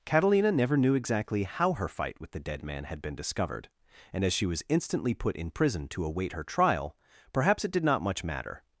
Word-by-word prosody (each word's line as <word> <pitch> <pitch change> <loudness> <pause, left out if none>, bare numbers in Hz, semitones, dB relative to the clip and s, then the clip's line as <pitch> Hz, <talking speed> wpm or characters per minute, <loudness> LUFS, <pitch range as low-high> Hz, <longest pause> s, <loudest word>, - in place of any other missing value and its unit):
Catalina 200 +6 +5
never 140 -3 +3
knew 135 0 +5
exactly 110 -5 0
how 175 - +1
her - - -3
fight - - -6
with - - -14
the - - -8
dead 75 -2 -8
man 75 -1 -7
had 75 0 -9
been 75 -1 -7
discovered, - - -4 0.4
and 95 - -2
as 95 -1 +3
she 105 - +2
was 85 -3 -2
instantly 150 -6 +1
put - - -3
in 85 +2 -7
prison 120 - 0
to 90 - -4
await 90 +4 -4
her - - -6
trial, - - +2 0.4
perhaps 200 +12 +4
it 205 - -2
did 180 -2 0
not 145 -3 +4
much 100 -1 -2
matter. 75 -7 -6
105 Hz, 220 wpm, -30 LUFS, -, 0.4 s, Catalina